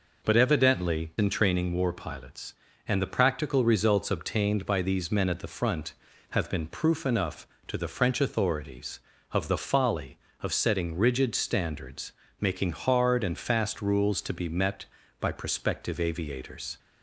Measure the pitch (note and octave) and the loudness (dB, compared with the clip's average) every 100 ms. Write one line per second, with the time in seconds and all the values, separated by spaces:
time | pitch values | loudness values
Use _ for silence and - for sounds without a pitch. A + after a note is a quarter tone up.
0 | _ _ - G#2+ B2 C#3+ C3 A#2+ F2 D#2+ | _ _ 2 4 6 6 4 4 0 0
1 | E2 - G2+ - G2+ F2+ F2+ F2 F2+ E2+ | -2 0 0 2 2 2 0 0 0 -2
2 | - C#2 C2 - - - _ _ - G2 | -10 -10 -12 -14 -16 -16 _ _ -2 0
3 | F#2 - B2+ - D3+ C3+ A#2 G#2+ G#2+ G2+ | 0 2 2 2 -2 2 4 4 4 2
4 | - F2 - G#2+ G#2 G#2 - G2 F#2 F#2+ | 2 -4 -2 0 2 0 0 0 2 0
5 | E2+ G#2 F#2 E2 - - A#2 E2 D2+ - | 2 2 2 0 -6 -2 -2 -2 -6 -14
6 | _ - _ A2 F2 E2+ D#2 - D#3+ D#3+ | _ -20 _ -2 0 -2 -4 0 0 2
7 | C3+ A2+ E2 - - _ - E2+ E2 - | 0 0 0 -6 -20 _ -8 -4 -4 2
8 | B2+ B2+ C3+ - F#2+ D#2 C#2+ C2 - - | 0 2 0 2 0 0 -6 -12 -14 -16
9 | _ _ _ G2+ - F2+ - C#3 B2+ E2+ | _ _ _ -4 0 -2 2 2 2 -2
10 | C2+ - _ _ F#2 - A#2+ F#2+ E2+ E2 | -6 -16 _ _ -4 0 2 2 0 2
11 | A#2+ A#2+ C3 - - G#2 E2+ D2 C2 C2+ | 2 2 -2 -2 -2 0 0 -4 -10 -12
12 | - _ _ _ G2+ - F#2 E2 - B2+ | -16 _ _ _ -2 0 -2 0 0 2
13 | B2 B2 G2+ F2 - A2+ G#2+ - G2+ G2+ | 2 2 0 -4 0 0 0 -2 0 2
14 | G2+ G2 - E2+ E2+ E2+ F#2+ - - _ | 2 -2 -4 -4 -2 0 0 -2 -18 _
15 | _ _ F#2 D#2+ - - - F2+ - D#2+ | _ _ -4 -4 -6 -2 -2 -2 -4 -2
16 | E2+ E2 D2+ C2+ - - - - _ _ | -2 -2 -6 -8 -10 -12 -12 -14 _ _